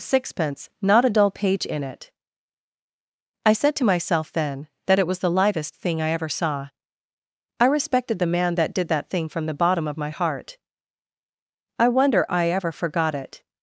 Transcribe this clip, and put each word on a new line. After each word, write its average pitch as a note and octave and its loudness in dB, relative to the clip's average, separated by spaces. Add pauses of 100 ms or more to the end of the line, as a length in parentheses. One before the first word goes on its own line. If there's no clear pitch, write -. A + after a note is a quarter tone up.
Sixpence. - -2 (120)
Not G#3 4
a B3 4
dull G3+ 4
page G3 0
in - -4
it.' - -10 (1300)
I G#3+ 6
said D4 2
to C4+ 0
myself F3 0
then C#3+ -4 (180)
that G3 4
it F3+ 2
was F3+ -4
the F3+ 0
livest F#3 0
thing D#3+ -2
I D#3 0
ever D#3+ -2
saw. C#3+ -4 (880)
I A#3+ 6
respected C4 0
the F3 0
man F3 0
that E3 0
did F3 -2
that D3+ -2
thing E3 -2
from D#3 -6
the D#3 -4
bottom E3+ 0
of D3+ -6
my D3+ -4
heart. D3+ -6 (1200)
I A#3 4
wonder B3 2
I E3+ 0
ever E3+ -2
forgot D#3+ -2
it. C3+ -10 (200)